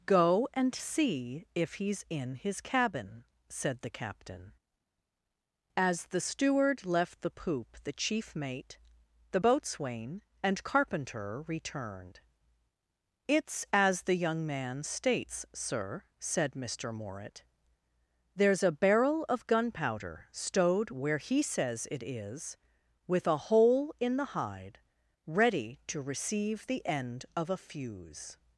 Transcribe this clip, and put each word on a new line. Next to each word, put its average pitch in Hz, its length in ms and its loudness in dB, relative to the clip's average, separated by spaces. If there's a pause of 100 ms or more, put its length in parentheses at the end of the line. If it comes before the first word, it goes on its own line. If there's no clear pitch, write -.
"Go 185 480 6
and 262 200 2
see 151 800 -2
if 165 220 0
he's 202 340 -2
in 135 260 -4
his 196 240 -4
cabin," 123 680 -2 (240)
said 131 320 -4
the 123 80 -8
captain. 95 640 -10 (1200)
As 185 300 2
the 185 140 0
steward 277 640 2
left 175 360 0
the 165 100 -4
poop - 520 -6
the 143 100 -6
chief - 420 -4
mate, 135 440 -8 (520)
the 196 80 2
boatswain, 156 880 0 (200)
and 196 200 2
carpenter 131 800 -2
returned. 113 760 -8 (1040)
"It's - 460 0
as 196 300 4
the 185 120 2
young 160 320 -2
man 135 380 -4
states, - 680 -2
sir," 113 520 -6 (120)
said - 380 -2
Mister 123 380 -6
Morritt. 104 500 -10 (960)
"There's 196 260 6
a 185 80 6
barrel 247 560 4
of 254 200 -2
gunpowder 139 840 -2
stowed 190 600 2
where 143 280 0
he 269 240 0
says 123 480 -2
it - 120 -6
is 117 540 -8 (480)
with 180 220 0
a 156 220 0
hole 247 500 6
in 247 160 0
the 277 180 -4
hide 101 460 -6 (480)
ready 156 600 2
to 156 140 -6
receive 208 680 -4
the 254 200 -4
end 127 380 -4 (100)
of 165 140 -4
a 190 80 -2
fuse." 98 800 -12 (220)